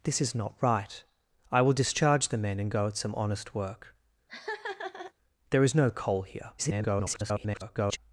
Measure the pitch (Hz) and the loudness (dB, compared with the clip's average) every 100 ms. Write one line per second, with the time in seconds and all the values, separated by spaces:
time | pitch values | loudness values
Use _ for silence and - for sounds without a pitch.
0 | - - 135 120 104 - 127 107 101 - | -2 -2 -2 -2 -6 0 2 2 -2 -16
1 | _ _ _ _ _ 127 131 135 123 - | _ _ _ _ _ 4 6 4 2 2
2 | 151 147 - 113 104 98 104 107 104 104 | 4 4 2 0 0 -2 0 0 0 -2
3 | 104 - 104 101 - 110 95 - - _ | -6 -2 -2 -2 -4 -6 -6 -8 -18 _
4 | _ _ _ - - 415 415 392 392 370 | _ _ _ -14 -10 -8 -10 -10 -10 -12
5 | 381 _ _ _ _ 135 135 156 131 - | -16 _ _ _ _ 2 4 4 2 0
6 | - 98 95 - - - - 104 107 101 | -2 -2 -4 -14 -16 -6 -4 -2 0 0
7 | 92 - 104 104 104 101 95 - 101 - | -2 -4 -4 -4 -4 -6 -8 -2 -2 -2
8 | _ | _